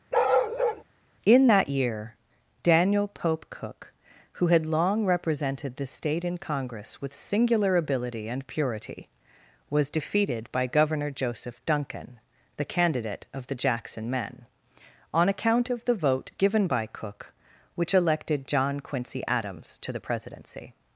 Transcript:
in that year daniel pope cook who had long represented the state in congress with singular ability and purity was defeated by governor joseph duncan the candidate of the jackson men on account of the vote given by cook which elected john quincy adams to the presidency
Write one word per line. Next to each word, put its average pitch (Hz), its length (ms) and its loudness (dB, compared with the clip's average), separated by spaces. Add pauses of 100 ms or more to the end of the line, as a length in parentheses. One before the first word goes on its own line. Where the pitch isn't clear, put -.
(1300)
in 254 240 8
that 202 220 4
year 117 460 -2 (480)
daniel 190 440 4
pope 160 420 -2
cook - 440 -12 (400)
who 175 160 2
had 165 180 4
long 185 400 2
represented 147 720 0
the 139 100 -4
state 160 360 -2
in 175 140 -2
congress 127 640 -6
with 139 140 -8
singular 214 600 2
ability 123 540 0
and 131 180 -6
purity - 600 -4 (640)
was 151 180 2
defeated 151 640 0
by 127 140 0
governor 147 420 2
joseph 123 560 -6
duncan 139 560 -2 (360)
the 147 80 -2
candidate 135 680 0
of 135 140 -8
the 135 80 -4
jackson 117 560 -2
men 117 340 -6 (640)
on 170 160 4
account 233 440 0
of 240 160 -2
the 240 80 4
vote 139 420 0
given 196 300 2
by 117 200 0
cook - 460 -12 (420)
which 170 180 0
elected 156 540 2
john 139 340 0
quincy 127 460 -6
adams 104 560 -4
to 127 100 -6
the 113 80 -4
presidency - 720 -8 (220)